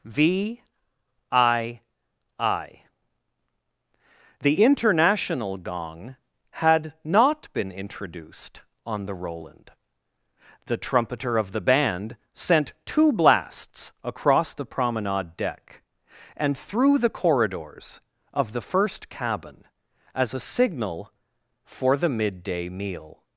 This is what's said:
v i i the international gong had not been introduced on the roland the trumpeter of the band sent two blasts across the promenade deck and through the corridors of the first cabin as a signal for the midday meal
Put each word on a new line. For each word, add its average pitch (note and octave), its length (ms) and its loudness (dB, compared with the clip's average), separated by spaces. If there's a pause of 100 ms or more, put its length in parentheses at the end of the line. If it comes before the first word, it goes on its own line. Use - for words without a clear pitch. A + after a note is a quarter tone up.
v F#3 600 0 (680)
i A#2+ 500 2 (580)
i F#2 460 -2 (1500)
the D#3 240 4
international F3 960 2
gong F2 580 -8 (360)
had D#3+ 420 2 (100)
not A#3 480 2
been G2 180 -2
introduced F2 920 -12 (240)
on G2+ 220 -4
the G2+ 60 -6
roland E2+ 580 -10 (960)
the A#2 100 0
trumpeter A#2+ 600 0
of G2+ 140 -2
the G#2+ 80 -4
band A2 560 2 (180)
sent D#3 380 0 (140)
two D#4 260 4
blasts - 800 0 (100)
across C#3+ 520 2
the C3+ 120 -6
promenade G#2 720 -2
deck - 460 -6 (560)
and C#3+ 200 -2
through C4+ 420 2
the A3+ 100 2
corridors G2 920 -2 (320)
of A2 220 -2
the A#2 80 -2
first - 500 -2
cabin G2+ 540 -6 (500)
as B2+ 180 -2
a C3 80 -6
signal A#2 720 -2 (520)
for C3 340 0
the D#3 120 0
midday F#2 600 -2
meal F2+ 540 -8 (120)